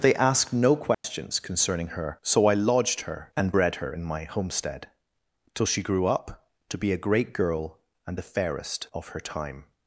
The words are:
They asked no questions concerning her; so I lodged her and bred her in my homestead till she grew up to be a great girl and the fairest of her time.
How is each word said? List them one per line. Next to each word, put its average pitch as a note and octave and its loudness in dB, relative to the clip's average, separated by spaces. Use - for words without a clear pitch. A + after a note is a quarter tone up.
They C#3 6
asked C3 4
no B2+ 6
questions - -4
concerning E2+ -2
her; D#2+ -6
so G#2 6
I G#2 6
lodged A2+ 2
her D#2 -10
and F#2+ 2
bred F2+ 2
her C2+ -6
in E2 -6
my D#2 -4
homestead E2 -6
till A2+ 0
she G2+ -2
grew F#2 0
up - -4
to - -8
be G2 0
a F#2 0
great G#2 0
girl D#2+ -2
and F2+ -6
the F2 -8
fairest - -4
of - -8
her - -8
time. D2 -8